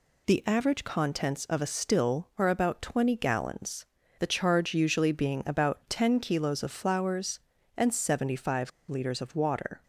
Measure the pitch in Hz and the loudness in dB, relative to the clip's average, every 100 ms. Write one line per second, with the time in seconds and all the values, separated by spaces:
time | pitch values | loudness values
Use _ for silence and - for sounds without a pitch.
0 | _ _ - 196 - 220 269 277 - - | _ _ 2 4 4 2 2 -2 -4 -2
1 | 147 - 143 139 - 156 147 - - 196 | -2 -2 -4 -4 -4 -4 -2 -6 0 2
2 | 120 135 - - 185 185 175 - - 240 | 2 0 -6 -2 0 2 0 -2 -4 0
3 | 240 226 135 110 64 - - - - _ | 0 2 0 0 -2 -6 -8 -10 -16 _
4 | _ _ 175 - 185 175 170 160 156 156 | _ _ -2 2 4 4 2 0 2 4
5 | 156 151 139 139 139 147 147 - _ - | 2 2 -2 -2 -2 0 0 -2 _ 0
6 | 233 247 - 165 151 143 139 - 190 185 | 2 2 2 0 0 -2 -4 -4 0 0
7 | 185 185 190 - _ _ _ - 240 - | 0 -2 -4 -10 _ _ _ 0 0 0
8 | - 147 135 131 - 131 127 _ - 139 | 0 0 0 -2 -2 -2 -4 _ -8 -4
9 | 127 127 123 160 151 135 - - | -4 -4 -4 -2 0 0 -4 -10